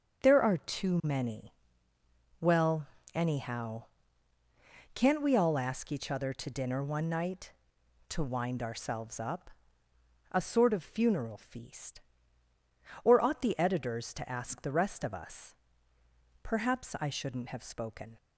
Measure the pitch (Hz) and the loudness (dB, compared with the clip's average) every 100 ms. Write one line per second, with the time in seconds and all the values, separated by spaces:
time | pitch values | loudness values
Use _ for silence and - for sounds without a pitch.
0 | _ _ 262 277 220 175 - - 190 175 | _ _ 8 8 6 2 -2 -4 0 0
1 | 151 139 120 110 - _ _ _ _ _ | 2 0 -2 -6 -14 _ _ _ _ _
2 | _ _ _ _ 165 170 160 160 147 - | _ _ _ _ 4 4 4 2 -4 -18
3 | - 156 170 147 - 120 117 113 - _ | -8 -2 0 0 -4 -6 -6 -8 -12 _
4 | _ _ _ _ _ _ - - - - | _ _ _ _ _ _ -20 -20 -18 2
5 | 254 302 285 247 165 147 127 135 - 143 | 2 4 2 4 4 2 0 -6 -6 -6
6 | - 139 135 131 - 123 127 131 139 151 | -4 -4 -4 -4 -8 -4 -2 -2 -2 -2
7 | 165 165 180 185 - _ _ _ _ _ | -2 -2 -2 -6 -14 _ _ _ _ _
8 | _ - 98 123 120 123 117 113 - 113 | _ -2 -2 -2 -2 -4 -4 -6 -6 -6
9 | 113 - 117 180 - - _ _ _ _ | -6 -6 -6 -6 -10 -20 _ _ _ _
10 | _ _ _ 185 - 233 240 202 - - | _ _ _ -4 0 4 4 2 -4 0
11 | 233 180 113 104 - 120 120 - - - | 2 2 -2 -10 -14 -16 -16 -16 -18 -20
12 | _ _ _ _ _ _ _ _ - - | _ _ _ _ _ _ _ _ -20 0
13 | - 240 240 302 240 - 180 180 123 117 | 6 6 6 0 -2 2 2 2 -2 -4
14 | - - - 123 120 - 147 143 202 - | -6 -10 -6 -6 -6 -8 -2 0 0 -4
15 | 127 92 78 - - _ _ _ _ _ | -8 -8 -12 -18 -20 _ _ _ _ _
16 | _ _ _ _ - 226 226 254 - - | _ _ _ _ -4 -2 -2 -4 -6 -6
17 | 147 - 139 123 120 123 - - 113 - | -6 -4 -6 -6 -8 -10 -10 -8 -8 -8
18 | 110 113 _ | -16 -16 _